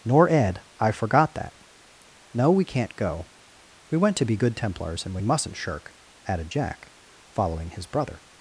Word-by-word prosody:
"Nor 150 +10 +7
Ed, 120 - +3 0.2
I 110 0 +3
forgot 115 +9 +4
that. - - -9 0.8
No, 125 +7 +4
we 190 +1 +5
can't 125 -8 -3
go. - - -4 0.6
We 160 - +2
went 210 +2 +4
to - - +3
be 115 -1 +1
Good 120 +1 +1
Templars, 90 -8 -5
and 95 - -8
we 95 - -5
mustn't 145 +9 0
shirk," - - -8 0.3
added 85 -4 -4
Jack, - - -5 0.4
following 80 +1 -3
his 90 -1 -11
brother. - - -4
115 Hz, 170 wpm, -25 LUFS, 95-155 Hz, 0.8 s, Nor